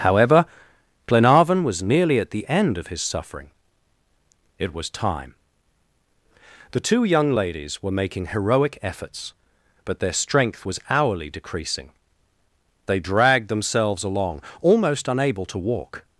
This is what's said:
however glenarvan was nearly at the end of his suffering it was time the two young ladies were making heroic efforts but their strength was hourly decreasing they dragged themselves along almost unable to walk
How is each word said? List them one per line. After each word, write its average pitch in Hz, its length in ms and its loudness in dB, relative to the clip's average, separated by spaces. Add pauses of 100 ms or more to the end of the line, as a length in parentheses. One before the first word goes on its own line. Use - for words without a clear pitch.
however 120 440 6 (600)
glenarvan 156 580 6
was 95 200 -2
nearly 143 360 2
at 95 120 -4
the 104 180 -6
end 147 300 0
of 80 80 -12
his 87 160 -8
suffering 73 460 -8 (1080)
it 92 160 -6
was 82 160 -8
time 71 460 -6 (1400)
the 139 80 -4
two 240 240 2
young 156 300 2
ladies 85 500 -4
were 98 80 -4
making 95 380 -4
heroic 127 540 0
efforts - 520 -10 (500)
but 95 160 -6
their 92 140 -2
strength - 520 0
was 92 140 -6 (100)
hourly 107 400 0
decreasing 76 600 -10 (960)
they 98 120 0
dragged 110 480 2
themselves 107 560 -2
along 95 380 -4 (180)
almost 175 480 2
unable 127 380 -2
to - 120 -10
walk 95 460 -6 (160)